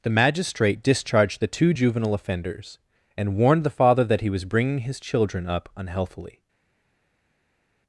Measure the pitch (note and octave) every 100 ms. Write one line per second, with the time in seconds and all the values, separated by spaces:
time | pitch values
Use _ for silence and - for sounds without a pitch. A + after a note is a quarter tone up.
0 | A#2+ A2 B2+ D#3 F#3 - G#2+ G#2 C3+ C3
1 | - A2+ G#2 - G#2+ - E3+ C#3 B2 A#2
2 | A2 G#2 - F2+ F2+ - - - _ _
3 | _ - G2+ G2 B2 D#3+ D3 - B2+ B2
4 | A2+ A2 A2 F#2+ F#2 A2+ B2+ C#3 B2 C3
5 | - B2 G#2+ F#2+ F2 F2 - - F#2+ F#2+
6 | F2+ - F2 _ _ _ _ _ _ _
7 | _ _ _ _ _ _ _ _